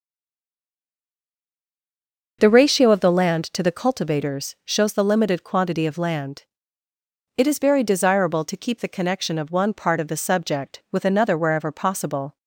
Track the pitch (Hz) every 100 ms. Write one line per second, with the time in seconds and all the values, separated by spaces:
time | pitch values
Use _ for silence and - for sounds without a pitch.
0 | _ _ _ _ _ _ _ _ _ _
1 | _ _ _ _ _ _ _ _ _ _
2 | _ _ _ _ 214 233 285 - 240 202
3 | 180 180 180 165 - - 180 - - -
4 | 156 147 143 139 - - - - 214 -
5 | 202 214 208 180 - 190 180 160 160 151
6 | 170 156 139 143 _ _ _ _ _ _
7 | _ _ _ - 269 285 277 285 214 185
8 | 190 196 175 160 156 - - 233 190 -
9 | 175 190 - 160 151 180 202 - 180 165
10 | 156 160 - 185 - 143 135 - _ 190
11 | 196 196 220 160 165 156 151 - 190 190
12 | 160 147 139 _